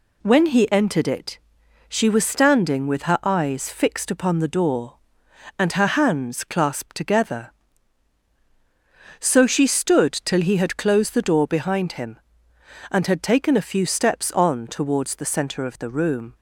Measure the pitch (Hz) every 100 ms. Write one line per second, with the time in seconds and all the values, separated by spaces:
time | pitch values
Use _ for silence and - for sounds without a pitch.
0 | _ _ 202 254 330 254 208 202 208 165
1 | 143 127 - - _ _ _ _ _ -
2 | 220 214 - - 277 269 160 135 139 139
3 | - 175 196 190 143 131 - - 269 -
4 | - 180 180 170 156 180 170 123 120 _
5 | _ _ _ _ - - 180 180 202 -
6 | 285 147 123 123 - 175 147 - - -
7 | 160 208 220 120 117 _ _ _ _ _
8 | _ _ _ _ _ _ _ _ _ _
9 | - - - 262 254 - 277 - - 349
10 | 151 - - 180 175 196 185 - 208 208
11 | 214 240 226 156 147 160 185 190 185 -
12 | 117 110 _ _ _ _ _ - - 196
13 | 175 180 - 254 - 247 - 196 180 -
14 | 233 - - - 175 123 113 - 143 143
15 | 131 - - - 139 - 131 - 123 131
16 | 165 127 117 120